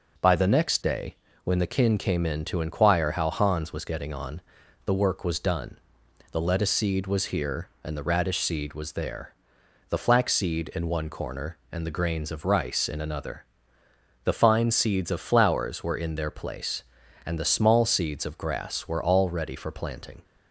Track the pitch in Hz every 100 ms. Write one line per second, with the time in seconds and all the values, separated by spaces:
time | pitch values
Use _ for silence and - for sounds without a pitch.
0 | _ _ 92 90 92 131 165 - 78 60
1 | - - _ _ - 90 87 - 120 107
2 | - 87 82 76 80 92 80 - 107 90
3 | 78 80 80 - 101 87 78 78 - 78
4 | 73 73 67 82 _ - - _ - 98
5 | 98 - 90 82 95 82 55 - _ _
6 | _ _ - 82 85 92 101 - 104 95
7 | 95 98 - 87 73 69 - _ 71 76
8 | 73 85 87 - - 80 73 - 78 -
9 | 69 53 - _ _ _ _ _ _ -
10 | - 123 123 - 92 82 80 87 82 82
11 | 78 - 64 67 71 - _ 85 80 80
12 | 85 80 78 80 92 98 64 - - 76
13 | 78 73 67 58 _ _ _ _ _ _
14 | _ _ - - 113 110 117 - 110 95
15 | 87 87 - 120 101 71 58 65 82 71
16 | 80 78 76 - 67 53 - - - _
17 | - - - 82 78 - 110 117 113 -
18 | 80 73 80 78 80 60 50 - - 82
19 | - 92 95 85 78 - 82 - 78 62
20 | - - _ _ _